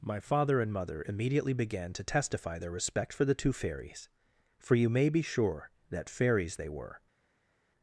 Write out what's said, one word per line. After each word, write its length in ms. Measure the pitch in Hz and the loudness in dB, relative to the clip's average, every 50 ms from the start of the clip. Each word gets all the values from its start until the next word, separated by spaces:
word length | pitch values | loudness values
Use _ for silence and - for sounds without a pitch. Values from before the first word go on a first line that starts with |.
| - | -4
"My 160 | 113 107 101 | -4 -6 -6
father 400 | - - 151 147 147 139 139 127 | -2 0 2 2 4 4 4 2
and 140 | 113 107 104 | 2 0 0
mother 320 | 95 90 80 78 78 - | -2 -4 -4 -6 -6 -4
immediately 460 | - 104 101 113 127 139 147 - 135 135 | -4 -2 -2 0 2 2 2 2 2 0
began 400 | 123 117 107 107 92 87 90 90 | 0 0 -2 -2 -4 -4 -6 -6
to 100 | - 98 | -8 -6
testify 540 | - - 147 139 - - 98 - 90 82 | 0 0 0 0 0 -4 -4 -4 -6 -6
their 160 | 85 87 87 | -4 -6 -6
respect 420 | 87 90 - - _ 104 101 - - | -4 -4 -6 -2 _ -2 -4 -4 0
for 120 | - 143 | 0 2
the 100 | 135 135 | 2 2
two 160 | - - 139 | 2 2 0
fairies 560 | 123 - - 87 76 67 58 73 - - - _ _ _ _ _ _ _ _ _ _ | 0 0 -4 -4 -4 -6 -10 -12 -14 -18 -18 _ _ _ _ _ _ _ _ _ _
for 180 | _ - - 127 | _ 2 4 4
you 140 | 120 120 117 | 6 6 4
may 200 | 113 127 143 151 | 4 4 4 4
be 120 | 151 170 | 4 2
sure 500 | 147 - - - 110 95 80 73 - - _ _ _ _ | 0 0 0 2 2 2 0 -4 -10 -16 _ _ _ _
that 200 | 85 87 - - | -8 -8 -8 -8
fairies 460 | - - 127 123 117 101 87 82 - | -2 2 4 4 4 4 2 -2 -4
they 140 | - 80 76 | -8 -8 -8
were. 320 | 76 69 60 - - - _ _ _ _ _ _ _ _ _ _ _ _ _ _ _ _ | -8 -8 -10 -12 -14 -18 _ _ _ _ _ _ _ _ _ _ _ _ _ _ _ _